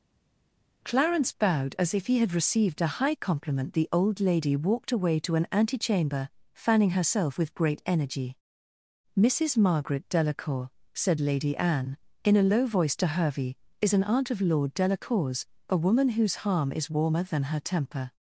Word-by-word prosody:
Clarence 285 Hz, +2 st, +2 dB
bowed 150 Hz, -10 st, 0 dB
as 180 Hz, +2 st, 0 dB
if 195 Hz, -2 st, -2 dB
he 250 Hz, 0 st, +3 dB
had 225 Hz, -7 st, +1 dB
received 180 Hz, +1 st, +2 dB
a 165 Hz, +5 st, -1 dB
high 280 Hz, +4 st, +2 dB
compliment 145 Hz, -, -3 dB
the 160 Hz, 0 st, 0 dB
old 195 Hz, +4 st, +1 dB
lady 165 Hz, -7 st, +2 dB
walked 215 Hz, -, -1 dB
away 175 Hz, -8 st, +1 dB
to 165 Hz, +1 st, -1 dB
an 165 Hz, +2 st, +1 dB
antechamber, 195 Hz, -, 0 dB, 0.3 s
fanning 215 Hz, -4 st, +3 dB
herself 175 Hz, -, 0 dB
with 165 Hz, -3 st, -2 dB
great 155 Hz, -3 st, -1 dB
energy. 135 Hz, -6 st, -2 dB, 0.8 s
"Missus 250 Hz, +7 st, +3 dB
Margaret 155 Hz, -9 st, +1 dB
Delacour," 150 Hz, -5 st, -2 dB, 0.2 s
said 170 Hz, -6 st, +1 dB
Lady 145 Hz, 0 st, -1 dB
Anne, 140 Hz, -6 st, -1 dB, 0.3 s
in 210 Hz, 0 st, +5 dB
a 195 Hz, -1 st, +4 dB
low 230 Hz, +6 st, +3 dB
voice 180 Hz, -, +1 dB
to 185 Hz, -, 0 dB
Hervey, 145 Hz, -6 st, -2 dB, 0.2 s
"is 210 Hz, -1 st, +2 dB
an 195 Hz, -1 st, +3 dB
aunt 250 Hz, +5 st, 0 dB
of 215 Hz, -5 st, -3 dB
Lord 150 Hz, -7 st, +1 dB
Delacour's. 185 Hz, -, -1 dB, 0.2 s
A 185 Hz, -, +2 dB
woman 225 Hz, +11 st, +3 dB
whose 220 Hz, -5 st, +1 dB
harm 170 Hz, -10 st, -1 dB
is 155 Hz, -2 st, -3 dB
warmer 160 Hz, +2 st, 0 dB
than 155 Hz, -7 st, -2 dB
her 150 Hz, +2 st, -3 dB
temper." 140 Hz, -5 st, -4 dB
175 Hz, 165 wpm, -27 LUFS, 145-205 Hz, 0.8 s, in